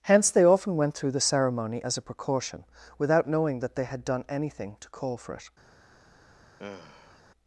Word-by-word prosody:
Hence 205 +1 +7
they 200 -3 +6
often 190 +1 +5
went 150 -1 0
through 140 -3 -3
the 140 +1 -3
ceremony 120 -5 +1
as 125 0 -2
a - - -7
precaution, 130 0 -6 0.4
without 160 +1 +3
knowing 155 -4 -1
that 125 -1 -7
they 135 - -3
had 125 -1 -11
done 125 -1 -3
anything 140 -8 -7
to - - -17
call 125 -3 -7
for - - -13
it. - - -17
140 Hz, 170 wpm, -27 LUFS, 125-155 Hz, 0.4 s, Hence